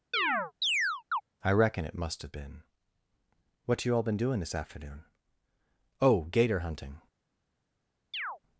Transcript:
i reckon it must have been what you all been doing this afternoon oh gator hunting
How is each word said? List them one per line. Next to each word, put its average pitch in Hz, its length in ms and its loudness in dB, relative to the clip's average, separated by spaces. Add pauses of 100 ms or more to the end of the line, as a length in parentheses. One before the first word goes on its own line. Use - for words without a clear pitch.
(1400)
i 95 80 2
reckon 104 340 4
it - 100 -10
must 85 260 -6
have - 100 -12
been 73 300 -12 (1040)
what 120 180 0
you 120 120 2
all 113 80 2
been 107 140 0
doing 120 220 0
this 85 140 -6
afternoon 73 520 -8 (960)
oh 107 260 6
gator 110 340 2
hunting 76 420 -6 (1600)